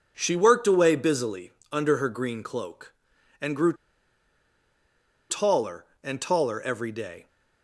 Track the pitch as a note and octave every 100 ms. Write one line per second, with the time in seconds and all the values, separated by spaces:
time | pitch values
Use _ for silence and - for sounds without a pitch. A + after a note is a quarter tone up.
0 | _ - - F3 G#3 A#3+ G#3+ F#3 E3 D3
1 | D#3+ C#3 A#2+ F#2+ E2+ _ _ D3 D3+ C3+
2 | C3 A2+ B2 A2+ G2+ B2 F#2 - - _
3 | _ _ _ _ D3 C#3+ E3+ D#3+ _ _
4 | _ _ _ _ _ _ _ _ _ _
5 | _ _ _ - G#3 E3 G#2 E2+ _ _
6 | C#3 C3+ - F3 C3 A2 C3 A2 A#2 A2
7 | G2+ E2+ _ _ _ _